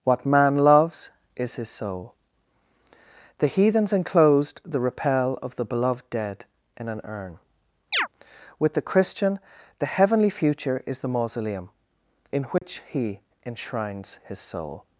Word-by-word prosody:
What 125 +1 +2
man 140 0 +5
loves 150 +2 +5 0.3
is 125 -1 -3
his 115 -3 -4
soul. 95 -5 -5 1.2
The 150 - +3
heathens 210 +4 +3
enclosed 155 -6 +4
the 155 -6 -3
repel 130 +1 0
of 125 0 -9
the 120 - -3
beloved 125 +2 -2
dead 105 -4 -6 0.3
in 120 -1 -10
an 110 -1 -6
urn; 95 -6 -11 1.2
with 155 0 +1
the - - 0
Christian 195 +1 +2 0.4
the - - -2
heavenly 210 +2 +4
future 150 -7 -1
is 130 -1 -6
the 130 - -4
mausoleum 115 -6 -4 0.6
in 140 0 -1
which 180 0 -3
he 110 -9 -4 0.3
enshrines 110 -4 -6
his - - -8
Soul. - - -5
130 Hz, 130 wpm, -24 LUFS, 115-155 Hz, 1.2 s, man